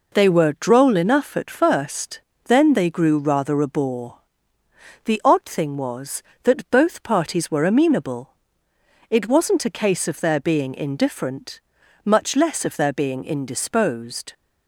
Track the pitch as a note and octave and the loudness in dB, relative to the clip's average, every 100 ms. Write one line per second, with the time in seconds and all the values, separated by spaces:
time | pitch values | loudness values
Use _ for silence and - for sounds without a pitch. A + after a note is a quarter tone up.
0 | _ G#3+ G3 E3+ D#3 C#3 - A#3 C#4 F#3+ | _ 2 4 4 2 0 2 4 4 2
1 | F3+ C#4+ - F3 - - E4+ F3 C#3 - | 2 0 -2 -10 -10 -2 0 0 -4 -10
2 | - - _ _ - B3 D#4 A#3+ F3 F3 | -12 -16 _ _ 2 4 6 4 0 0
3 | D#3+ D3+ C#3+ C#3 C#3 D3 D3 D3+ C3+ B2 | 0 2 0 -2 0 -2 -2 -2 -4 -4
4 | A#2+ - _ _ _ _ _ _ - - | -10 -16 _ _ _ _ _ _ -20 -10
5 | - A3 C4+ F4+ - - D3+ C#3+ C3 A#2+ | -4 2 4 4 0 -6 -4 -4 -6 -8
6 | C3+ - _ _ - - - G3+ E4 - | -12 -14 _ _ 0 0 2 2 2 -2
7 | - G3+ D#3+ F3+ - D3+ E3 A#3+ E4 A#3 | -2 -2 0 -4 -2 0 2 4 4 2
8 | C#3 B2 C3 _ _ _ _ _ _ _ | -2 -10 -12 _ _ _ _ _ _ _
9 | _ A3+ G#3 C#4 E4+ G4 A#3 - G#3 F3+ | _ -2 2 0 2 -2 -2 -2 -2 -2
10 | - D#3 E3+ D3+ E3+ D#3 C3 - C#3+ C#3 | -4 -4 -2 -2 0 -2 -2 -6 -8 -2
11 | C#4 - C#3 C3+ - - _ _ _ _ | -2 -2 -8 -8 -16 -20 _ _ _ _
12 | - G#3+ - C4+ E4 - D#3+ - C#3+ C3+ | 0 0 2 0 0 -2 -6 -2 -2 0
13 | C#3 C3 - C#3+ C3 B2+ - A#3 G3 A#2 | -4 -4 -6 -6 -6 -8 -4 -2 -2 -4
14 | A#2 A#2+ - _ _ _ | -10 -14 -16 _ _ _